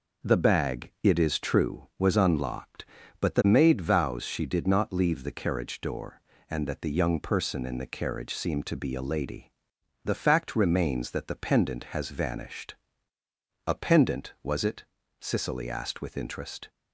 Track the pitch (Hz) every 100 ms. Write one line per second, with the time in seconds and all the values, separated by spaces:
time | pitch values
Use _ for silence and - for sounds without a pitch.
0 | _ _ - 104 107 90 71 64 - _
1 | 101 85 78 - - 104 64 53 - _
2 | 95 104 92 78 67 55 - - - -
3 | - _ 95 - 101 117 165 120 85 92
4 | 73 60 - - 73 87 78 98 - 90
5 | 90 73 65 - 87 65 60 - - 57
6 | 53 - _ _ _ 80 71 71 80 76
7 | 87 82 - 98 - 69 64 64 64 -
8 | 73 57 60 - 87 73 - 73 69 64
9 | 65 78 67 53 - _ _ _ _ _
10 | 104 98 - 160 - 113 92 90 80 64
11 | 62 - - 73 - 135 73 62 - 78
12 | 71 69 71 57 57 - - - _ _
13 | _ _ _ _ _ _ - 82 - 165
14 | 117 67 - - 69 76 104 - - _
15 | _ _ - 117 - 64 60 58 60 -
16 | 71 - 58 - 71 - - _ _